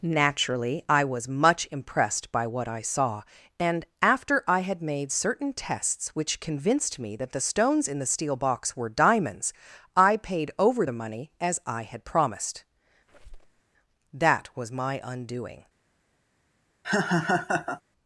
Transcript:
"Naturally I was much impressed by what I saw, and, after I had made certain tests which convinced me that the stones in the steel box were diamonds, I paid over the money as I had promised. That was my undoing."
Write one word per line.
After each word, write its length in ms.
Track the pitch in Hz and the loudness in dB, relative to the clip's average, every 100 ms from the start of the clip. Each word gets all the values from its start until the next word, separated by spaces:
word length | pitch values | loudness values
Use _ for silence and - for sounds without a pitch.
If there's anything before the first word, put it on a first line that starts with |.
"Naturally 800 | 170 156 143 143 - 123 120 156 - | 0 2 2 2 -2 0 -2 -4 2
I 140 | 147 | 2
was 240 | 139 123 123 | 2 -2 -4
much 400 | 135 160 175 - | 6 6 6 -4
impressed 600 | 143 - - 107 - - | -8 -4 0 0 0 -2
by 160 | 117 117 | -2 -2
what 200 | 123 117 | -4 -4
I 140 | 113 | -6
saw, 400 | 107 - 131 104 - - - - | -4 0 0 -2 -12 -20 -20 -2
and, 260 | 170 170 - _ | 0 0 -6 _
after 420 | 202 254 - 277 - | 2 2 2 0 2
I 140 | 185 | 0
had 200 | 185 180 | 0 -4
made 300 | 160 143 139 | -2 -4 -2
certain 420 | - - 247 285 | -2 -2 -2 -4
tests 560 | - - 107 - - - | -6 -6 -4 -2 -4 -4
which 240 | - 156 - | -4 -4 -4
convinced 580 | - 147 156 285 - - | -4 -2 0 0 -2 -6
me 180 | 110 107 | -8 -8
that 160 | 127 | -6
the 80 | 135 | -4
stones 460 | - - 240 302 277 | -2 2 4 2 0
in 120 | 143 | -2
the 60 | 131 | -2
steel 280 | - 151 | -2 -2
box 400 | 127 131 123 - | 0 0 0 -4
were 140 | - 113 | -4 -4
diamonds, 640 | 110 165 226 139 87 - - - - _ | 4 6 6 0 -4 -8 -8 -20 -20 _
I 220 | - 190 214 | 4 4 4
paid 340 | - 180 147 - | -2 -4 -4 2
over 280 | 208 247 | 2 4
the 80 | 151 | -2
money 400 | 120 113 110 151 _ | -2 -8 -8 -12 _
as 180 | 175 175 - | -4 -2 -4
I 160 | 117 | -6
had 220 | 110 113 | -6 -12
promised. 600 | - 170 139 98 - - _ _ _ _ _ - - - _ _ _ _ _ _ _ | 0 2 2 -2 -10 -10 _ _ _ _ _ -20 -18 -18 _ _ _ _ _ _ _
That 420 | 139 160 123 - - | 2 4 4 0 -10
was 140 | 113 | -8
my 300 | 127 131 139 | -4 -4 -4
undoing." 600 | 120 127 120 123 104 67 _ _ _ _ _ _ _ _ _ _ _ _ - 202 - 175 165 175 - 180 - - _ _ | -8 -10 -8 -8 -8 -12 _ _ _ _ _ _ _ _ _ _ _ _ 0 0 2 0 2 0 0 -4 -2 -10 _ _